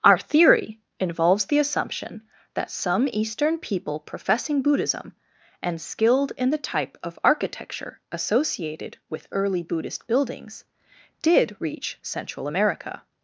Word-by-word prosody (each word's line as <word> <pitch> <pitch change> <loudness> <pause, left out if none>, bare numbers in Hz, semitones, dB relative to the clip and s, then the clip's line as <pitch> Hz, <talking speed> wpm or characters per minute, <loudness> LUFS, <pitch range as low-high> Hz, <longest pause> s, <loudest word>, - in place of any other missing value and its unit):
Our - - +10
theory 300 -8 +5 0.2
involves 180 +2 +3
the 290 +6 +3
assumption 285 -6 -2 0.3
that - - -3
some 190 +9 +1
Eastern 225 +9 0
people 180 - -4
professing 275 - -1
Buddhism, 290 +1 +1 0.5
and 170 -2 -3
skilled 250 +10 +2
in 255 0 +2
the 305 - +1
type 295 - -3
of - - -8
architecture - - 0
associated 190 - -1
with 155 - -8
early 195 -2 0
Buddhist 165 -1 -5
buildings, 250 +2 -2 0.6
did 320 -10 +4
reach 160 -3 -5
Central - - -6
America. 195 +8 -1
215 Hz, 120 wpm, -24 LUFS, 175-280 Hz, 0.6 s, Our